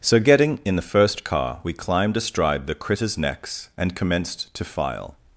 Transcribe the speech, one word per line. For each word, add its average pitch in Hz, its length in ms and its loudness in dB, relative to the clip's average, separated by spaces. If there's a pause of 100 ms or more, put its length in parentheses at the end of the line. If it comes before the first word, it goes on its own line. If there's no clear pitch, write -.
So 117 160 4
getting 143 460 4
in 95 120 0
the 85 40 0
first - 420 2
car 65 400 -2
we 85 80 -4
climbed 95 440 0
astride 76 520 0
the 76 80 -4
critters' 104 420 -2
necks - 580 -6
and 87 200 -2
commenced 87 580 -4
to - 100 -8
file. 58 520 -6 (200)